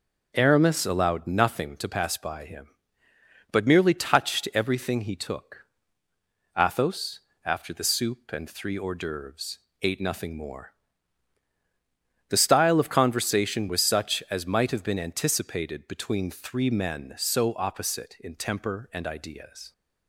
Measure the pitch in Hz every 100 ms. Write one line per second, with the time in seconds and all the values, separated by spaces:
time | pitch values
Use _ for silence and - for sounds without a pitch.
0 | _ _ _ - 131 147 165 156 98 90
1 | 87 85 82 95 117 - 73 71 95 101
2 | 85 - 80 76 76 78 67 _ _ _
3 | _ _ _ _ _ 110 110 165 185 175
4 | - 135 - - - 107 113 123 127 120
5 | 104 95 - 87 _ - _ _ _ _
6 | _ _ _ _ _ 90 90 - 143 190
7 | - - _ _ - 85 - 85 85 -
8 | 117 123 - 76 80 - 104 98 95 90
9 | 87 76 69 69 - - _ _ 98 95
10 | 92 87 85 78 73 65 - _ _ _
11 | _ _ _ _ _ _ _ _ _ _
12 | _ _ _ 101 - 139 165 165 143 -
13 | 127 117 - 104 104 117 101 90 - 104
14 | 104 - - 95 87 107 127 113 98 98
15 | 85 - 151 - - 90 78 73 - -
16 | - 104 92 - - 127 131 107 92 76
17 | 67 - - 127 117 110 95 - - -
18 | - - 92 80 - 101 107 98 127 90
19 | 82 78 80 71 - - - _ _ _